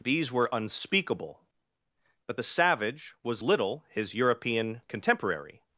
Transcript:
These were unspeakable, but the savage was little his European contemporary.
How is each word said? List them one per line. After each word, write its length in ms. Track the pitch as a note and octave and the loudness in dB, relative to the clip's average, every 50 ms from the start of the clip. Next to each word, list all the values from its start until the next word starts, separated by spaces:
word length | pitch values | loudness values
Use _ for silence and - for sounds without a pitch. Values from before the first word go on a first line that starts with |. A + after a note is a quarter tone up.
| - | 0
These 280 | B2+ C#3 E3 D#3+ A#2+ | 0 0 0 0 0
were 180 | B2+ B2 A#2+ A#2 | 2 2 2 2
unspeakable, 920 | B2+ A2+ A2 G#2+ - - - - G3 G3 F3+ - A2+ F2 E2+ D2+ D2 _ _ _ _ _ _ _ _ _ _ _ _ _ _ _ _ _ _ | 2 -2 -2 -4 -6 -6 -4 0 0 0 2 0 -4 -4 -4 -12 -12 _ _ _ _ _ _ _ _ _ _ _ _ _ _ _ _ _ _
but 140 | - - | -8 -6
the 60 | - | -6
savage 720 | A#2 - - - E3+ F3+ E3 A2+ G#2+ A2+ C3+ D3+ - - - _ - | -4 -2 2 4 4 4 4 2 0 -4 -4 -6 -16 -20 -20 _ -4
was 180 | A#2+ A#2 G2 | -4 -4 -2
little 440 | G#2+ C#3+ G3+ C#3 G#2 F#2+ B2 D#3 _ | 2 2 2 4 2 0 -2 -6 _
his 260 | _ - A2 G#2+ F#2+ F#2 | _ -4 -4 -4 -2 0
European 680 | A2 B2+ B2 A#2+ - - B2 A#2 A2+ A2+ A2+ A2 A#2 _ | 2 4 4 2 2 0 -2 0 0 0 -2 -6 -8 _
contemporary. 760 | - - G#2+ - - A#3+ A#3 - G2 E2+ D2+ D2 D#2 - - _ _ _ | -10 -10 -2 2 2 2 2 0 -4 -4 -4 -6 -14 -18 -20 _ _ _